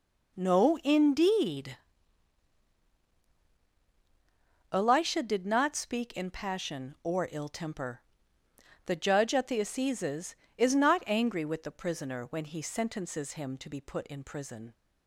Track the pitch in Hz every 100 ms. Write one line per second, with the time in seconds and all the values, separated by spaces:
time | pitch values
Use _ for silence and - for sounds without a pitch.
0 | _ _ _ - 185 180 254 330 269 302
1 | 294 277 349 440 226 139 135 - _ _
2 | _ _ _ _ _ _ _ _ _ _
3 | _ _ _ _ _ _ _ _ _ _
4 | _ _ _ _ _ _ _ 185 220 269
5 | 330 330 226 208 185 226 294 - - 240
6 | 233 - 185 - 202 185 - 143 131 151
7 | 165 180 170 151 147 - 160 151 127 123
8 | _ _ _ _ _ _ _ _ - 170
9 | - 196 226 269 254 240 208 - 262 247
10 | 160 - 180 - _ - 247 277 285 359
11 | - 214 233 190 151 160 151 - 175 165
12 | 139 127 120 156 151 160 143 - 226 214
13 | 175 160 143 - 135 135 - 143 - 175
14 | - 143 135 151 139 113 117 _ _ _